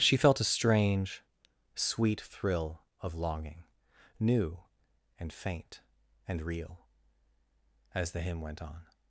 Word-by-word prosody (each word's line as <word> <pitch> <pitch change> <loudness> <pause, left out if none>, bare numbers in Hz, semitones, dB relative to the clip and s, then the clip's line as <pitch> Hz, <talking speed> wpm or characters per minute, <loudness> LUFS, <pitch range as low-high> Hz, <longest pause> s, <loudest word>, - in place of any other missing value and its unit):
She 135 - +8
felt 140 -1 +7
a - - +2
strange, 100 -5 +4 0.5
sweet 110 -2 +2
thrill 85 -4 -3 0.2
of 90 - -5
longing, 80 0 -5 0.5
new 110 -7 +2 0.6
and 80 -2 -7
faint, 85 +1 -8 0.5
and 85 -4 -3
real, 85 -2 -7 1.1
as 90 -2 -1
the 85 - -5
hymn 85 -1 -4
went 75 +1 -9
on. 80 +1 -13
85 Hz, 120 wpm, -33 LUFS, 80-100 Hz, 1.1 s, She